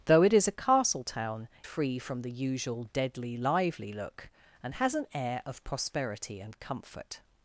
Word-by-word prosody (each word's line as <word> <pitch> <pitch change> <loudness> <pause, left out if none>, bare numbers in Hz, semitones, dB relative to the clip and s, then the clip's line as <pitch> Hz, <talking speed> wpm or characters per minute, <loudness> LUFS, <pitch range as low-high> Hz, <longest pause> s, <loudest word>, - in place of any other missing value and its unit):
Though 160 +2 +9
it 200 +3 +7
is 210 -3 +8
a - - +2
castle 260 - +4
town, 110 -1 -5 0.2
free 135 -5 -2
from 125 0 -6
the 125 0 -7
usual 120 -2 -4
"deadly 125 -3 -3
lively" 140 - 0
look, 105 -1 -10 0.3
and 125 +2 -7
has 260 +2 +2
an 300 -3 -2
air 125 -3 -3
of 135 -3 -10
prosperity 120 - -4
and 110 +3 -14
comfort. - - -10
130 Hz, 170 wpm, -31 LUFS, 120-160 Hz, 0.3 s, Though